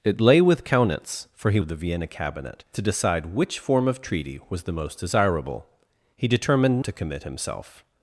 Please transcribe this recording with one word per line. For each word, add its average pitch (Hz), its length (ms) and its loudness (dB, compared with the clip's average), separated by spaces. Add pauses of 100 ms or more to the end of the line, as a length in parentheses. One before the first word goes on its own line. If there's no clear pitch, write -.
It 107 160 0
lay 127 220 8
with 180 220 4
Kaunitz, - 720 0
for - 160 0
he 104 80 4
of 85 120 0
the 82 60 -4
Vienna 85 300 -4
Cabinet, 73 680 -8
to - 80 -6
decide 90 460 -2
which 123 300 -4
form 131 300 2
of 131 140 -2
treaty 69 480 -6
was 87 140 -6
the 87 100 -4
most 78 260 -6
desirable. 85 680 0 (520)
He 123 100 -2
determined 127 560 4
to - 100 -6
commit 73 300 -8
himself. - 640 -10 (180)